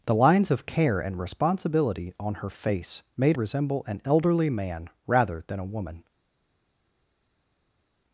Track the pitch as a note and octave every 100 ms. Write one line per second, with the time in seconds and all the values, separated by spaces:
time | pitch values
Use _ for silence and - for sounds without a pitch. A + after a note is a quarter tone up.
0 | - A2 C3+ F#3+ G3+ C3 - - D3+ F#2+
1 | F#2+ F#2 F2+ - D#3+ F#3+ F3 D#3 C#3 F#2+
2 | F2+ - G#2 G2 G2 - A2 G2 E2+ -
3 | _ - C#3 D3 G#2+ C#3 C#3+ C#3 - G2
4 | C3 D#3 E3+ E3+ D#3 A2+ F#2+ E2 E2+ _
5 | - B2 G#2 E2 - F#2+ F#2 G#2+ E2+ E2
6 | _ _ _ _ _ _ _ _ _ _
7 | _ _ _ _ _ _ _ _ _ _
8 | _